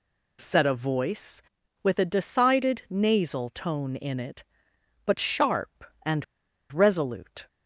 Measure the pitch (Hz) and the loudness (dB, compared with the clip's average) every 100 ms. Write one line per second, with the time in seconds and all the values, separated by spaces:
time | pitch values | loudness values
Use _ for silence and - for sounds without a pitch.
0 | _ _ _ - - 175 139 127 135 131 | _ _ _ -16 0 2 2 0 -2 -2
1 | 135 214 - - _ _ _ _ 196 185 | -2 -6 -10 -12 _ _ _ _ 0 0
2 | 180 196 - - 247 269 262 254 - 190 | 0 0 -2 2 4 4 2 -2 -6 0
3 | 214 220 170 135 120 - 180 147 135 131 | 2 2 0 -4 -6 -6 -4 -4 -4 -6
4 | 143 127 123 - - _ _ _ _ _ | -6 -6 -6 -12 -20 _ _ _ _ _
5 | - 196 - - 277 139 - _ - _ | -2 2 2 2 2 2 -4 _ -20 _
6 | 156 156 - _ _ _ _ 147 208 175 | -2 -2 -4 _ _ _ _ 4 4 4
7 | 135 107 80 - - _ | -4 -6 -12 -18 -20 _